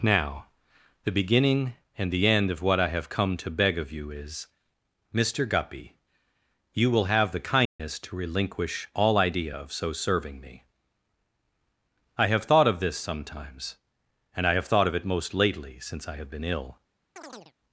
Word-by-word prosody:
Now, 95 Hz, -11 st, +2 dB, 0.6 s
the -, -, -1 dB
beginning 125 Hz, +6 st, +3 dB, 0.2 s
and 95 Hz, -4 st, -3 dB
the 90 Hz, +2 st, +2 dB
end 105 Hz, -3 st, +5 dB
of 90 Hz, -1 st, -5 dB
what 95 Hz, 0 st, +3 dB
I 90 Hz, -, +4 dB
have 85 Hz, -1 st, -5 dB
come 95 Hz, -4 st, 0 dB
to -, -, -8 dB
beg 95 Hz, +1 st, +3 dB
of 75 Hz, -4 st, -5 dB
you 75 Hz, -1 st, -9 dB
is, 75 Hz, +1 st, -9 dB, 0.7 s
Mister 115 Hz, +4 st, +1 dB
Guppy, 110 Hz, -5 st, -4 dB, 0.7 s
you 120 Hz, +3 st, +3 dB
will 115 Hz, -4 st, +3 dB
have 110 Hz, +1 st, +3 dB
the -, -, -4 dB
kindness 120 Hz, -, 0 dB
to -, -, -12 dB
relinquish 90 Hz, +2 st, -3 dB
all 105 Hz, 0 st, +4 dB
idea 85 Hz, -5 st, 0 dB
of 70 Hz, -1 st, -11 dB
so 85 Hz, -, -3 dB
serving 80 Hz, -4 st, -2 dB
me. 65 Hz, -1 st, -19 dB, 1.5 s
I -, -, +4 dB
have 110 Hz, +2 st, +1 dB
thought 155 Hz, -2 st, +7 dB
of 105 Hz, -7 st, +2 dB
this 90 Hz, -3 st, -2 dB
sometimes, 75 Hz, -4 st, -8 dB, 0.6 s
and 90 Hz, -, 0 dB
I 85 Hz, -, +5 dB
have 95 Hz, -, 0 dB
thought 100 Hz, -3 st, +4 dB
of 90 Hz, -, -1 dB
it 90 Hz, -, -2 dB
most 90 Hz, -3 st, -3 dB
lately 75 Hz, -10 st, 0 dB
since -, -, -9 dB
I -, -, -9 dB
have 75 Hz, -3 st, -12 dB
been 75 Hz, +1 st, -9 dB
ill. 75 Hz, -7 st, -5 dB
90 Hz, 170 wpm, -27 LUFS, 75-105 Hz, 1.5 s, thought